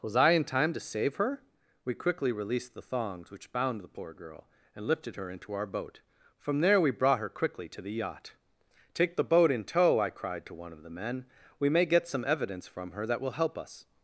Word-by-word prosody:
Was 110 Hz, -, -7 dB
I 135 Hz, +6 st, +8 dB
in 165 Hz, -3 st, +5 dB
time 150 Hz, +6 st, +2 dB
to -, -, -5 dB
save 110 Hz, +6 st, -2 dB
her? 265 Hz, +7 st, -1 dB, 0.4 s
We 125 Hz, -, -1 dB
quickly 160 Hz, -4 st, 0 dB
released 120 Hz, +3 st, -4 dB
the -, -, -12 dB
thongs 100 Hz, -9 st, -5 dB
which 100 Hz, -, -15 dB
bound 125 Hz, -3 st, -1 dB
the 90 Hz, -, -19 dB
poor -, -, -10 dB
girl, -, -, -15 dB, 0.3 s
and -, -, -9 dB
lifted -, -, -1 dB
her 95 Hz, -1 st, -7 dB
into 95 Hz, +3 st, -12 dB
our 100 Hz, +1 st, -2 dB
boat. 95 Hz, -, -7 dB, 0.4 s
From 145 Hz, 0 st, -2 dB
there 195 Hz, +4 st, +7 dB
we 155 Hz, -5 st, +5 dB
brought 130 Hz, -1 st, +3 dB
her 105 Hz, -, -4 dB
quickly -, -, -4 dB
to -, -, -12 dB
the 100 Hz, +2 st, -7 dB
yacht. 115 Hz, 0 st, -6 dB, 0.6 s
"Take 170 Hz, +1 st, +1 dB
the -, -, +2 dB
boat 165 Hz, -2 st, +7 dB
in 110 Hz, -5 st, -2 dB
tow," 175 Hz, -8 st, +5 dB
I 100 Hz, -2 st, +1 dB
cried -, -, -7 dB
to -, -, -12 dB
one 85 Hz, 0 st, -12 dB
of 75 Hz, -1 st, -17 dB
the 85 Hz, -, -15 dB
men; 120 Hz, +9 st, -6 dB, 0.3 s
"we 140 Hz, -, +3 dB
may 170 Hz, +4 st, +5 dB
get 170 Hz, 0 st, +4 dB
some 130 Hz, -7 st, -3 dB
evidence 130 Hz, -, -1 dB
from 90 Hz, -1 st, -10 dB
her 105 Hz, +2 st, -5 dB
that 120 Hz, 0 st, 0 dB
will 130 Hz, -1 st, -3 dB
help 165 Hz, 0 st, -1 dB
us." -, -, -12 dB
125 Hz, 235 wpm, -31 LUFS, 105-160 Hz, 0.6 s, I